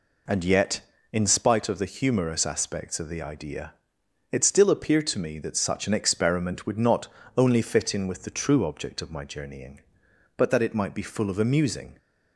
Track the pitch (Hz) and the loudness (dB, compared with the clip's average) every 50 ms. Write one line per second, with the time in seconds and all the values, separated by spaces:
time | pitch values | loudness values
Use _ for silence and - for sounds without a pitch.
0 | _ _ _ _ _ - 104 95 85 90 95 95 98 - - - - _ _ _ | _ _ _ _ _ -2 -2 0 2 4 4 4 4 2 -4 -10 -10 _ _ _
1 | _ _ - 110 107 98 - - - 123 117 107 - - 98 90 98 92 - - | _ _ -2 0 2 2 0 2 4 4 2 4 0 -2 -2 -2 -4 -6 -4 -2
2 | 135 135 123 101 85 80 80 78 - 78 73 - - - 85 80 80 - - - | 0 0 2 0 0 -2 -2 -2 -4 -4 -2 -6 -6 -6 -6 -10 -8 -8 -8 -8
3 | 85 76 85 82 78 78 76 73 78 76 69 71 78 76 _ _ _ _ _ _ | -8 -6 -6 -6 -6 -8 -10 -10 -10 -8 -8 -8 -10 -12 _ _ _ _ _ _
4 | _ _ _ _ _ _ - 117 - - - 190 202 196 156 - - - 151 156 | _ _ _ _ _ _ -2 0 0 2 6 6 6 6 4 2 2 2 2 2
5 | 151 - - 104 85 78 78 78 76 80 - - - - - - - 101 107 98 | 2 0 -4 -4 -6 -6 -8 -8 -8 -6 -4 -4 -2 -2 -4 -4 -2 -2 -2 0
6 | - - - - 92 85 87 90 87 90 90 - - 110 101 107 117 120 110 - | 0 -2 0 2 2 2 2 2 -2 -4 -6 -6 -6 -6 -2 2 4 4 4 2
7 | - - _ - - - _ - 131 127 120 117 107 - - 113 98 - - 101 | 0 -10 _ -20 -20 -2 _ 4 4 6 4 2 2 2 2 2 2 2 -4 -4
8 | 95 92 90 - - 104 _ - - - 143 135 95 78 73 - - 64 - - | -4 -4 -6 -8 -10 -10 _ -4 0 2 2 2 2 0 -4 -6 -12 -10 -8 -10
9 | 87 78 80 71 71 69 - 73 71 69 69 67 65 67 69 - _ _ _ _ | -10 -10 -10 -10 -10 -10 -10 -12 -10 -10 -12 -14 -14 -16 -18 -20 _ _ _ _
10 | _ _ _ _ _ _ _ - 123 - 131 120 113 107 - 110 98 87 - 104 | _ _ _ _ _ _ _ 0 2 2 4 2 2 0 0 -2 -2 -2 -4 -8
11 | 92 - - - 110 98 90 95 107 120 135 151 156 117 - - 64 - - _ | -10 -8 -4 -4 -4 -2 0 0 0 2 2 2 2 0 -2 -6 -12 -14 -18 _
12 | _ _ _ _ _ _ _ | _ _ _ _ _ _ _